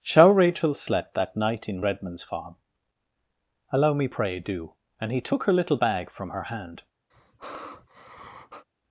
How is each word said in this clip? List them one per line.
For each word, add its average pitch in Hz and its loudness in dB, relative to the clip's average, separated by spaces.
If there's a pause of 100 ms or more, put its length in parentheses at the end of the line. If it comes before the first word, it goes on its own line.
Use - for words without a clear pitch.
Shall 165 10
RACHEL 175 4
SLEPT - -2
THAT 95 -2
NIGHT 107 -2
IN 95 -6
REDMAN'S 95 -4
FARM. 82 -10 (1160)
'Allow 147 2
me 143 0
pray 95 -4
do,' 90 -8 (260)
and 110 -6
he 127 -2
took - -2
her 196 2
little 175 0
bag 104 -2
from 90 -10
her 95 -8
hand. 90 -12 (2000)